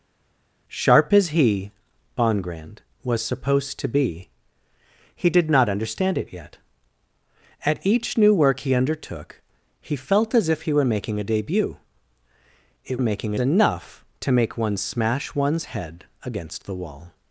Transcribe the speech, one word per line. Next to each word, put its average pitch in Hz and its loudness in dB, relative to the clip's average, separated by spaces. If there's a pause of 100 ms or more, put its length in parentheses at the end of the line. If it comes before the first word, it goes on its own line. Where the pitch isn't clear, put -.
(680)
Sharp - 4
as 202 4
he, 107 0 (440)
Bongrand, 92 -2 (240)
was 120 -2
supposed 139 -2
to 127 -4
be, 110 -2 (880)
he - 0
did 160 2
not 131 4
understand 113 -2
it - -6
yet. 85 -16 (1080)
At 151 0
each 233 0
new 214 6
work 139 2
he 131 0
undertook, 127 -4 (400)
he 147 -4
felt 220 0
as 185 2
if 156 0
he 156 -2
were 147 4
making 107 0
a 104 -2
debut; 110 -2 (1040)
it 127 -4
making 107 -2
enough 127 -2 (160)
to 143 -2
make 123 2
one 110 0
smash 120 -4
one's 143 -2
head 85 -10 (180)
against 95 -10
the 98 -6
wall. 82 -10 (180)